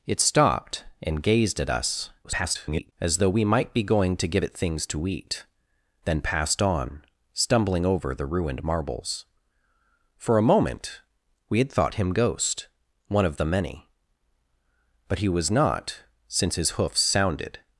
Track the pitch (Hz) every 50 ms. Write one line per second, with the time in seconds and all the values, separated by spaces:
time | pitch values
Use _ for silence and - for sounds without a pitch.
0 | _ - 104 - - - - 151 151 104 65 - - - - - - - - _
1 | - - 80 76 73 104 110 117 113 92 - - 73 65 65 60 62 - - -
2 | - - - _ _ - - - 87 - - - - - 76 82 - _ _ _
3 | 92 85 87 95 101 95 92 113 110 104 107 123 123 - _ 120 104 98 113 104
4 | 95 92 92 - - 85 78 98 90 - _ - 98 85 80 78 - - - 76
5 | 80 95 95 67 _ _ - - - _ _ _ _ _ _ _ _ _ _ _
6 | _ - 80 76 - - 85 78 76 - - - 104 98 90 73 64 64 71 73
7 | _ _ _ _ _ _ _ - - - 127 117 107 95 92 87 87 92 95 87
8 | - 67 65 64 71 69 82 90 85 73 64 64 73 78 82 85 76 67 60 -
9 | - - - - - _ _ _ _ _ _ _ _ _ _ _ _ _ _ _
10 | _ _ _ _ - - 113 107 107 131 185 220 - 69 60 - - - - -
11 | _ _ _ _ _ _ _ _ _ _ 104 110 131 139 - - 82 - - -
12 | 98 90 90 - 120 104 73 - - - - - - _ _ _ _ _ _ _
13 | _ _ 101 104 98 85 71 - 78 78 85 98 87 64 62 - _ _ _ _
14 | _ _ _ _ _ _ _ _ _ _ _ _ _ _ _ _ _ _ _ _
15 | _ _ 98 82 104 98 85 85 80 73 107 131 - - 58 - - - - -
16 | _ _ _ _ _ _ - - 101 87 - 95 80 - - - 95 80 - -
17 | - - - 98 98 95 76 67 - - - - _ _ _